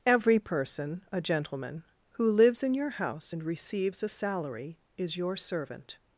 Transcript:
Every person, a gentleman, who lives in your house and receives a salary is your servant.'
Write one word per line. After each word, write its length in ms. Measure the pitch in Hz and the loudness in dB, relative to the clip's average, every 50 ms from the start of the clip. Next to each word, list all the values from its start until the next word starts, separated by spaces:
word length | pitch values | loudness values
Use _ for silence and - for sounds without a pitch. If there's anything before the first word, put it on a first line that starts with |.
| _ | _
Every 340 | 254 247 240 214 226 226 220 | 4 4 6 6 6 4 4
person, 640 | - - 175 147 135 - - - 143 147 165 180 - _ | 4 0 -2 0 0 0 -2 -4 -4 -4 -6 -8 -8 _
a 100 | - 185 | -6 -4
gentleman, 640 | 160 - 165 151 151 - - 135 131 123 139 160 - _ _ _ _ _ | 0 0 0 0 0 -4 -6 -6 -6 -8 -8 -12 -14 _ _ _ _ _
who 180 | _ - 233 226 | _ 0 2 4
lives 340 | 208 208 226 247 240 - 269 | 8 8 8 8 8 2 -2
in 100 | 262 254 | 0 0
your 160 | 277 285 294 | 0 -2 -4
house 440 | 233 - 190 131 113 156 - - | -4 -4 -4 -4 -4 -6 -8 -8
and 120 | - 165 | -8 -6
receives 600 | 160 160 170 - - - - 202 185 196 185 - | -4 -4 -4 -4 -6 -6 -4 -2 -2 -2 -2 -4
a 60 | 214 208 | -6 -6
salary 720 | - - 208 202 196 185 151 139 120 110 131 156 165 _ _ _ _ | -6 -4 -4 -2 -2 -2 -4 -6 -6 -8 -10 -10 -12 _ _ _ _
is 200 | - 180 170 160 | -6 -6 -4 -2
your 180 | 175 175 180 190 | -2 -2 -2 -2
servant.' 640 | 185 - - 190 165 139 - - - - - - _ _ _ _ | -4 -4 -4 -4 -4 -4 -6 -10 -14 -14 -18 -20 _ _ _ _